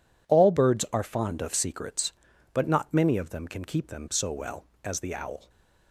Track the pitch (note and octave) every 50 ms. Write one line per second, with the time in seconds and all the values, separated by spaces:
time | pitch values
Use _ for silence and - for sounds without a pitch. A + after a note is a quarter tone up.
0 | _ _ _ _ _ - D#3 D#3+ F3+ G3+ F3+ D3+ C3 B2+ B2 A2 - - - A2
1 | G#2 - - A2+ A2+ G2+ F2 D#2+ E2 - - - - F2+ - - - - _ -
2 | - - _ _ _ _ _ _ _ _ _ C3+ B2+ - D#3+ D3+ - _ - D#3
3 | D#3+ E3 B2+ G2 F2 - - E2 E2 E2+ - G2 F2+ - - - - - E2 D2+
4 | D2+ D2+ - - - F2 D2+ C#2 C#2 - A#1+ - _ _ _ _ - G2+ F#2 -
5 | - F2+ E2 D2 D2 B1+ C2 - - _ _ _ _ _ _ _ _ _